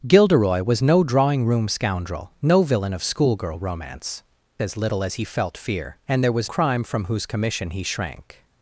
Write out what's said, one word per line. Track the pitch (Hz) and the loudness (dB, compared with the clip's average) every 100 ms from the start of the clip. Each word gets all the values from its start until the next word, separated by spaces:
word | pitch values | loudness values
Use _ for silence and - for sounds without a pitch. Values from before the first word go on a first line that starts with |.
| 123 | 6
Gilderoy | 190 208 156 101 90 | 6 8 6 4 0
was | 95 117 | 0 2
no | 135 175 | 4 4
drawing | 156 131 139 143 | 4 2 2 2
room | 117 117 110 | 2 0 0
scoundrel, | - 104 92 87 78 - _ | -2 -2 -2 -4 -8 -10 _
no | 147 185 | 2 4
villain | 160 113 98 | 4 0 0
of | 92 | -4
schoolgirl | - - 143 107 87 82 | -6 0 0 0 -4 -6
romance. | 92 85 67 67 - - _ _ _ - | -6 -6 -10 -12 -12 -12 _ _ _ -6
As | 104 | -6
little | 107 107 101 | -2 -2 -2
as | 95 | -2
he | - | -4
felt | 110 - 92 - | -6 -4 -4 -6
fear, | - 95 69 - - | -4 -4 -6 -12 -2
and | 131 | 0
there | 127 | 2
was | 117 110 | 0 -2
crime | - 156 123 | 0 0 0
from | 117 113 92 | -2 -4 -2
whose | 110 - | -4 -4
commission | 107 113 - 87 | -2 -2 -2 -6
he | 95 | -6
shrank. | 87 - 87 - - - _ _ | -6 -6 -6 -8 -20 -20 _ _